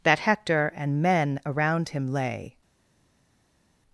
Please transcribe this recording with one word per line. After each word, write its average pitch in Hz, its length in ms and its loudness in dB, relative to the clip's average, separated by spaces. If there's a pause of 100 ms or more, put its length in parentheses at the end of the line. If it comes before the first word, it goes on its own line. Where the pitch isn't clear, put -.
That 156 160 4
Hector 160 560 0
and 143 260 -2
men 156 440 2
around 156 440 -2
him 135 240 -4
lay! 120 420 -6 (1400)